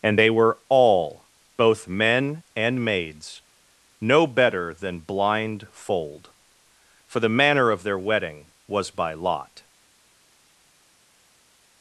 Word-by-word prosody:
And 110 0 +2
they 110 0 +7
were 115 0 +3
all, 120 -9 +3 0.3
both 110 -3 +2
men 125 - +1
and 115 +2 -1
maids, 80 -7 -5 0.6
no 145 +9 +4
better 120 - +1
than 90 0 -10
blind 105 +4 -3
fold, 75 -7 -7 0.7
for - - -5
the 115 -1 +1
manner 135 0 +4
of 100 -5 -3
their 100 -2 -3
wedding 90 -7 -3 0.2
was - - -4
by 80 -1 -5
lot. 90 +3 -6
110 Hz, 110 wpm, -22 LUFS, 90-115 Hz, 0.7 s, they